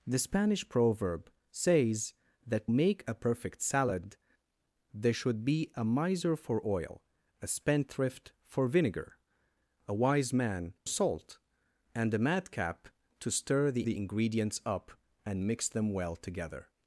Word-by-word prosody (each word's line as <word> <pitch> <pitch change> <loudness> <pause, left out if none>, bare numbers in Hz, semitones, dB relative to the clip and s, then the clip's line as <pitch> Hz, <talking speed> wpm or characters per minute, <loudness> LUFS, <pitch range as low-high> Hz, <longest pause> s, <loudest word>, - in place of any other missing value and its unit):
The 130 +2 +1
Spanish 200 +9 +2
proverb 105 - +1 0.2
says, 115 -11 +3 0.3
"that 110 -1 -1
make 180 - +3
a 115 - -3
perfect 120 +1 -3
salad, 100 -8 +1 0.7
there 115 +3 +2
should 115 -2 -2
be 155 +3 +1
a 115 - -4
miser 165 +8 +2
for 120 -8 -3
oil, 100 -2 -3 0.4
a - - -9
spendthrift 135 -2 0
for 135 -2 0
vinegar, 170 +4 +1 0.7
a 100 - -4
wise 130 +3 +3
man 100 -8 0
salt, - - -1 0.6
and 115 -1 0
a 110 - +2
madcap 110 - -1 0.3
to - - -4
stir 140 +1 +3
the 120 -3 -2
the 110 -3 -1
ingredients 105 +2 0
up - - -4 0.3
and 100 -2 -3
mix 115 +2 0
them 110 -2 -1
well 85 -3 -3
together." 85 -2 -9
115 Hz, 135 wpm, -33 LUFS, 105-140 Hz, 0.7 s, says